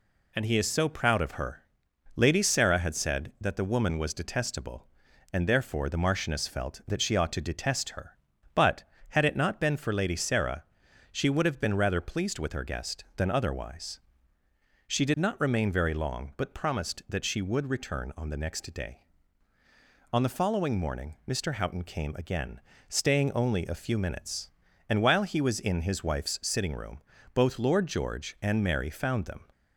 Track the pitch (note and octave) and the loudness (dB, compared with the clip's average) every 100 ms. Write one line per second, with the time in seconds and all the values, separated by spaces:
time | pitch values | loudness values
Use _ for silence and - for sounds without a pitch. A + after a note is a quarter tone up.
0 | _ _ _ - A2 A2+ G#2 - D#3+ - | _ _ _ -4 2 2 2 2 0 2
1 | A#2+ A2 D2+ - B1+ - _ _ _ _ | 2 4 0 -2 -6 -6 _ _ _ _
2 | - - B2 F3 G3+ - G#2+ F2 E2+ - | -12 4 4 6 2 4 4 4 2 -2
3 | E2 C#2 F2+ _ G2+ F#2 F#2+ A#2+ G#2 D#2+ | -2 -2 -4 _ -4 -2 0 2 2 0
4 | D#2 - E2+ B2 B2 - B1 A#1+ - _ | -2 -4 -4 -4 -4 -6 -10 -12 -18 _
5 | _ - _ F#2 F2 B2+ - D2+ C#2+ E2 | _ -20 _ 0 2 2 0 -2 -2 2
6 | F2+ G2 - D2+ - C2+ C2 - - - | 2 2 -2 -4 -4 -6 -8 -10 -6 -2
7 | - G#2 E2 - D2+ D#2+ C3+ C3+ - - | 0 2 0 -2 -4 -4 -2 -2 -6 -10
8 | - _ _ _ - - C3 - - - | -16 _ _ _ -4 4 4 2 -14 -20
9 | - D#3 D3+ - E3+ G#3 D3+ C#3+ - G2+ | -2 2 2 2 0 0 0 0 -2 0
10 | F#2+ E2+ - B2 C2 C#2 - _ _ - | 0 0 0 0 0 -4 -12 _ _ -20
11 | - - C#3+ C#3+ E3+ C#3+ A2 G2 G2+ F2+ | -12 0 2 2 0 0 0 2 2 2
12 | - E3 F#3+ - D2+ D2 B1 B1 - - | -2 -4 -4 -4 -4 -4 -6 -6 -8 -10
13 | - - F#2+ C3+ G2+ C2 A1+ D2+ - - | -10 -2 0 2 0 -4 -8 -10 -12 -14
14 | _ _ _ _ _ _ _ _ _ - | _ _ _ _ _ _ _ _ _ 0
15 | C#3 D3+ F#3+ - C#3 A#2 G#2+ F2+ E2 D#2 | 2 2 0 0 2 4 4 4 2 2
16 | D2+ B1 C2+ - C#3 - D#3+ A#2+ E2 - | -2 -4 -8 -6 -6 -2 -2 -2 -4 -8
17 | - G2 - G#2+ F#2+ B2 C#3 C3 - C#2+ | -6 -4 -2 -2 0 -2 -2 -4 -4 -6
18 | B1+ D2 D#2 D2 D#2 - - D2+ A#1 - | -6 -6 -4 -2 -4 -4 -10 -10 -10 -12
19 | _ _ _ _ _ _ _ _ _ _ | _ _ _ _ _ _ _ _ _ _
20 | _ A#2+ B2+ - F#3+ A3 E3 G#2 D#2 B1+ | _ 2 2 2 0 2 0 0 0 -2
21 | C#2+ - - B2+ - - F2+ F2 F2 - | -8 -10 -6 -4 -2 -2 -2 -2 -6 -4
22 | D2+ D#2 - F2 B1 A#1+ - - - - | -4 -4 -4 -4 -4 -10 -18 -20 -4 0
23 | D3 C#3+ C#3 A#2+ B2 G2 E2+ D#2+ - A2+ | 4 4 4 2 2 2 -2 -6 -2 0
24 | F#2 - - - - _ _ _ - - | 0 -4 -8 -10 -10 _ _ _ 0 4
25 | A#2 F3+ G3+ D#3+ C3+ G#2+ G#2+ F2 F2 F#2+ | 6 4 2 2 2 0 0 0 0 -2
26 | E2 D2 - - - A#2+ F#2 B1+ G#1+ A1+ | 0 -2 -2 -6 -4 -2 -2 -4 -8 -14
27 | _ - - - B2+ - B2 F#3 E3+ F2+ | _ -20 -2 4 4 4 2 2 2 -2
28 | B1 A#1 - - G2+ A2 G2 C#2+ C#2+ - | -2 -4 -10 -4 0 2 4 2 -2 -4
29 | C3 B2 E2 - - _ _ | -2 0 -2 -10 -18 _ _